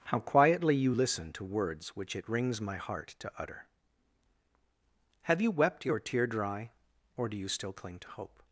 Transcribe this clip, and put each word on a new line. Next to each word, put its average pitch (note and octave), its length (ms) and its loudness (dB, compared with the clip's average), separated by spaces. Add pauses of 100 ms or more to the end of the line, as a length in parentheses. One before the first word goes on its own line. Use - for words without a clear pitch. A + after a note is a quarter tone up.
"How B2 140 0
quietly D#3 560 6
you C3 180 4
listen A2 420 0
to - 120 -10
words F#2 440 -2
which - 260 -8
it F#2+ 140 -6
wrings A#2 320 0
my G2 160 -4
heart F2+ 420 -8
to - 180 -10
utter. - 300 -10 (1600)
Have E3+ 180 2
you A3+ 100 2
wept E3+ 340 2
your A#2+ 140 0
tear A#2+ 280 0
dry, G#2+ 440 -4 (440)
or A#2+ 120 -2
do G#2+ 80 -6
you G2 120 -6
still F#2+ 260 -6
cling F2+ 260 -12
to - 80 -18
hope?" - 340 -14 (100)